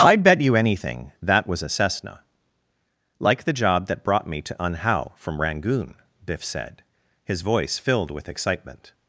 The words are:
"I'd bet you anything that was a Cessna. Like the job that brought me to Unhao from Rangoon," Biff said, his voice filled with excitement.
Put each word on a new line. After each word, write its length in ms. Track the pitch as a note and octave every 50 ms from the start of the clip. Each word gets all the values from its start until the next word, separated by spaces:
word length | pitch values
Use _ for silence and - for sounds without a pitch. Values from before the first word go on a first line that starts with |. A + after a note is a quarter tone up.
| F#3+
"I'd 200 | F3 G#3 G#3+ F3+
bet 180 | F#3+ F#3 D#3+
you 140 | D3 C3 A#2
anything 560 | A2 A2+ A2+ G2+ F2+ - C2 A#1+ A#1+ B1+ C#2+ _ _
that 240 | - F#2+ F#2+ G#2+ -
was 160 | - F2 D#2+
a 80 | D#2+ D2
Cessna. 520 | - - G#2 F#2+ - - - - - - _ _ _ _ _ _ _ _ _ _ _ _ _ _ _ _ _ _ _ _
Like 240 | - G2+ B2+ - -
the 100 | E3+ D3
job 320 | B2 A#2 F#2+ F#2 F2+ F#2
that 180 | - F#2 - _
brought 220 | G#2 G2 G#2 -
me 160 | - D#2+ D2+
to 140 | D2 - - -
Unhao 520 | F2 F2 E2+ D#2+ F#2 A2+ A2 D#2 B1 - _
from 240 | _ - E2+ D#2 D2
Rangoon," 540 | D2+ D#2+ D#2 D2+ D2+ G#2+ C3+ B2+ F2 - - _ _ _ _ _ -
Biff 180 | F2+ E2 - -
said, 380 | - - C#2 G#1+ - - _ _ _ _ _ _ _ _ _ _
his 200 | - G2 E2+
voice 360 | E2+ G2+ A#2 G#2+ C#2+ - -
filled 320 | - - C3+ B2+ A2+ F2 D2
with 200 | D2 D2+ - -
excitement. 640 | - - - G2+ F#2 F2 _ - - _ _ - _ _ _